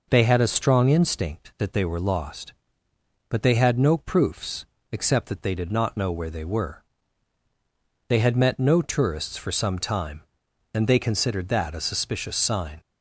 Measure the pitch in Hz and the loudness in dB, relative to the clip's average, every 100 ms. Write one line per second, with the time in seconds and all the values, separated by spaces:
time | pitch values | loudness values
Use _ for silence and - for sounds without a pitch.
0 | _ 123 117 123 117 - - 127 127 156 | _ 4 4 4 2 0 2 4 4 4
1 | 175 - 82 - - _ 101 107 90 85 | 2 0 -6 -6 -18 _ -4 -2 -2 -2
2 | 95 90 73 - - _ _ _ _ _ | 0 -2 -4 -14 -18 _ _ _ _ _
3 | _ _ _ 117 127 120 123 120 143 160 | _ _ _ 0 2 4 4 4 2 2
4 | - 190 107 - - - - _ _ - | 0 2 2 -2 -12 -12 -14 _ _ -6
5 | - 127 - 98 101 92 87 110 113 - | 0 0 -2 -6 -4 -4 -2 -2 -2 -2
6 | 95 85 80 80 80 110 82 73 _ _ | -2 -2 -6 -6 -4 -4 -4 -8 _ _
7 | _ _ _ _ _ _ _ _ _ _ | _ _ _ _ _ _ _ _ _ _
8 | _ 117 120 120 127 - 131 170 165 - | _ 2 2 4 2 2 2 2 0 0
9 | 110 78 - - - - 104 92 - 104 | 0 -2 -8 -10 -8 -4 -2 -2 -4 -4
10 | 78 76 _ _ _ _ _ 110 110 127 | -4 -10 _ _ _ _ _ -2 2 2
11 | - 107 123 98 90 117 82 80 - - | 2 -2 -2 -4 -2 -2 -2 -6 -6 -6
12 | - 110 110 - - 104 80 76 _ _ | -6 -8 -6 -4 -2 -2 -4 -12 _ _